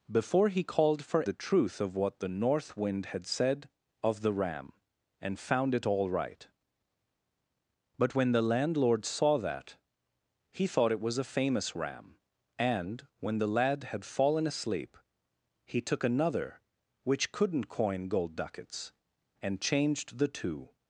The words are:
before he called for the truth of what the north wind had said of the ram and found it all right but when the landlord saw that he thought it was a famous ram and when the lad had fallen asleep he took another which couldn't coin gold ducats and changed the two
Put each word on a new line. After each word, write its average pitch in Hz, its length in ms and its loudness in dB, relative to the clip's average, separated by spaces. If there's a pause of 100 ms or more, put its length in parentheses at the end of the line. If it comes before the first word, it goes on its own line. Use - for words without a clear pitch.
before 180 400 4
he 185 140 0
called 151 400 2
for - 220 0
the 98 80 0
truth - 480 0
of 95 140 -2
what 98 240 -2
the 95 100 -4
north 120 480 -2
wind 101 300 -2
had 90 200 -8
said 139 420 -2 (340)
of 110 180 0
the 107 120 2
ram 80 400 -2 (460)
and 98 200 -6
found 131 360 0
it 117 100 0
all 98 240 2
right 82 380 -4 (1500)
but 127 180 2
when 127 180 4
the 117 80 6
landlord 120 640 2
saw 151 320 2
that 78 400 -6 (720)
he 185 160 -2
thought 117 240 4
it 110 100 0
was 117 160 -2
a 131 200 -4
famous 131 380 0
ram 69 420 -8 (420)
and 113 480 -2 (140)
when 107 160 -2
the 107 100 2
lad 127 380 0
had 101 180 -8
fallen 151 420 0
asleep 101 520 -4 (680)
he 120 160 -2
took - 220 -2
another 123 560 0 (460)
which 135 260 0
couldn't 170 380 0
coin 95 400 0
gold 87 260 0
ducats - 560 -10 (500)
and 98 200 -4
changed 143 560 0
the 143 100 2
two 76 440 -6 (180)